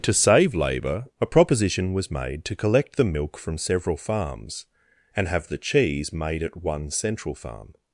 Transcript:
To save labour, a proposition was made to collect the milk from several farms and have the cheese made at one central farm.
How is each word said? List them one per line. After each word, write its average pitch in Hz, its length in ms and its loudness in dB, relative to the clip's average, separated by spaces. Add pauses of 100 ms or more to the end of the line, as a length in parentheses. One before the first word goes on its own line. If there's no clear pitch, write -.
To 110 100 2
save 123 420 6
labour, 69 500 -2 (140)
a 117 80 0
proposition 101 640 2
was 95 160 -4
made 67 380 -6
to 104 100 -6
collect 110 440 2
the 135 80 4
milk 76 300 -2
from 82 220 -6
several 90 400 -2
farms 71 720 -6 (480)
and 95 140 0
have 87 180 -2
the 73 120 -6
cheese 73 540 0
made 80 300 -2
at - 140 -6
one 76 340 -4
central 107 440 -4
farm. 53 400 -14 (200)